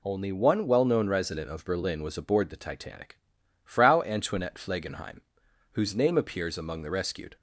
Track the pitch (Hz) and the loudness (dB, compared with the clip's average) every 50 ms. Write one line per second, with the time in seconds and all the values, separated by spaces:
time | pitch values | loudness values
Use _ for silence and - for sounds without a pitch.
0 | _ 101 98 95 95 98 95 92 110 139 175 214 208 135 123 123 127 127 117 113 | _ -4 -4 -4 -4 -4 -2 4 4 4 4 4 2 4 4 6 6 6 4 4
1 | 107 98 98 95 90 - 82 78 76 69 80 82 - - 90 87 87 92 82 78 | 4 2 2 0 0 -2 -4 -6 -6 -6 -8 -10 -4 -4 -2 -2 0 -2 -2 -2
2 | 76 78 - - 78 - 104 104 98 76 78 - - 78 71 - - - - - | -6 -6 -6 -8 -2 2 2 2 2 0 -6 -12 -10 -10 -10 -10 -12 -14 -14 -14
3 | - _ - _ _ _ _ _ _ _ _ _ _ - - - 120 131 156 170 | -18 _ -20 _ _ _ _ _ _ _ _ _ _ -4 2 6 6 8 6 6
4 | - - 107 107 - - - 92 - - - - - - 92 90 76 - - - | 2 0 -2 -2 -2 -2 -2 -2 -4 -4 -8 -10 -6 -4 -4 -4 -4 -8 -10 -10
5 | - - - - _ _ _ _ _ _ _ _ _ _ _ 113 107 98 92 110 | -12 -14 -14 -18 _ _ _ _ _ _ _ _ _ _ _ -2 -2 0 2 2
6 | 135 165 175 156 - - - 90 85 85 85 90 80 80 82 80 78 76 90 95 | 2 4 2 2 0 0 -4 -4 -4 -4 -4 -6 -6 -6 -6 -6 -6 -4 -2 -2
7 | 92 - - - - - - _ | -2 -4 -6 -10 -14 -16 -16 _